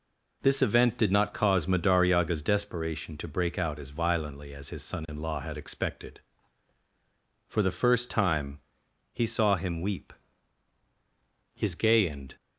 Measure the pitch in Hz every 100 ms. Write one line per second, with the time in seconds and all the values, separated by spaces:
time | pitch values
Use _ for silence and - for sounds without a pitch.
0 | _ _ _ _ 135 135 120 117 120 -
1 | 104 101 104 - 104 92 82 90 92 92
2 | 90 87 82 80 76 101 - 85 82 78
3 | - 76 82 78 87 98 82 73 69 73
4 | 85 85 76 69 71 69 71 76 - 82
5 | 78 76 80 76 73 73 - - 87 -
6 | 69 - _ _ _ _ _ _ _ _
7 | _ _ _ _ _ - 95 - 123 120
8 | - - 95 78 69 71 _ _ _ _
9 | _ - 113 - 107 92 90 85 95 95
10 | - - _ _ _ _ _ _ _ _
11 | _ _ _ _ _ _ 104 82 110 113
12 | 87 73 67 - _